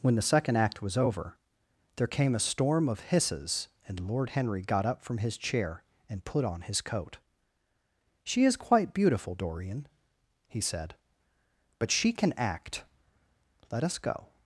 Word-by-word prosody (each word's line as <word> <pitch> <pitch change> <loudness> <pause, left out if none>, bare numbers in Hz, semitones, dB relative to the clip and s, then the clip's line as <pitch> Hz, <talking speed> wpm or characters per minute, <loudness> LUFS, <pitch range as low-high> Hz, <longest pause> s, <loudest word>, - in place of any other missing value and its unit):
When 125 -3 +5
the 110 - +2
second 155 -1 +4
act 110 -1 +2
was 100 0 -4
over, 125 - 0 0.6
there 120 - +1
came 140 0 +2
a 115 - -1
storm 145 +7 +3
of 110 -4 -4
hisses, 175 -3 +1 0.2
and 95 -2 -8
Lord 120 +8 -2
Henry 110 -9 -1
got 100 0 +1
up 125 +2 -2
from 120 -2 -5
his 110 0 -2
chair 100 -11 -2 0.3
and 95 -4 -9
put 145 - 0
on 85 -8 -4
his 100 +2 -1
coat. - - -7 1.0
"She 250 - +3
is 265 -2 +6
quite 225 -8 +3
beautiful, 165 - +2
Dorian," 95 - -7 0.6
he 115 - -7
said, 85 -6 -3 0.8
"but 115 0 -1
she 230 +1 +5
can - - +2
act. - - -4 0.9
Let - - -3
us - - -1
go." - - -5
115 Hz, 160 wpm, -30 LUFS, 100-140 Hz, 1.0 s, is